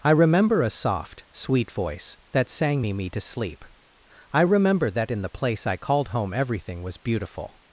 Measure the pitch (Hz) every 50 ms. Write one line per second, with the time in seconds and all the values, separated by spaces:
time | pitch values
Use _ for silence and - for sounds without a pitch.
0 | - 147 156 151 165 160 160 180 214 220 233 180 127 110 - - - 123 98 80
1 | 76 - - - - _ - - - - 131 127 113 - - - 95 80 76 -
2 | - - - _ _ _ - 135 123 - - - 160 147 147 139 120 104 98 98
3 | 95 92 - 107 - - - 123 113 87 - - - - - _ _ _ _ _
4 | _ _ - - - _ - 147 175 175 202 202 196 190 196 180 156 110 92 117
5 | 113 - 120 104 98 92 - - - 123 113 - - - 95 - - - 143 147
6 | 135 - 101 120 104 95 92 120 139 123 117 95 - - 90 87 90 92 92 -
7 | _ 120 113 107 101 - - - 76 - - - _ _